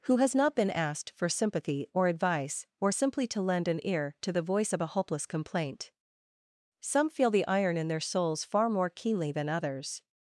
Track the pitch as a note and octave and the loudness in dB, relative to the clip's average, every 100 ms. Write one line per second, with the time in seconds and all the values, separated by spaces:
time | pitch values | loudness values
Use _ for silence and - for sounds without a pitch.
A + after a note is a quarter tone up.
0 | - B3+ C4 C4 D4 - G3 - D#3 D3+ | 4 4 4 4 2 2 0 0 -2 -4
1 | - - E3+ - D#3+ E3 - C#3 - F#3 | -10 -4 -2 0 0 -2 -2 -4 -2 0
2 | F3+ E3 F#3 D#3+ C#3 - - _ G3 G3 | 2 2 0 0 -2 -8 -10 _ 0 2
3 | C#4 C#4 A#3+ A3 F#3 F3+ E3+ E3 - E3 | 0 0 -2 -2 0 2 0 0 0 -2
4 | C#3+ - - F3 E3+ G3+ G#3+ F3 E3 G3 | -2 -4 -2 -2 0 0 0 -2 -2 -2
5 | F#3+ D3+ - D#3+ D3+ F3 D3 C#3 - _ | -2 -4 -4 -6 -2 -4 -4 -8 -16 _
6 | _ _ _ _ _ _ _ _ - C#4 | _ _ _ _ _ _ _ _ 0 2
7 | D#4 - B3 G#3 - G3 F#3+ E3+ D#3+ D#3+ | 2 2 4 4 2 2 2 0 0 -2
8 | - F#3 E3+ D#3 - G#3 A#3 G3+ F3+ - | -2 0 0 -2 -2 0 2 0 -2 -2
9 | A3+ G#3 D3+ D3 D3 E3 D3+ C3+ C#3+ - | -2 0 0 -2 -2 -2 -4 -6 -10 -12
10 | _ _ | _ _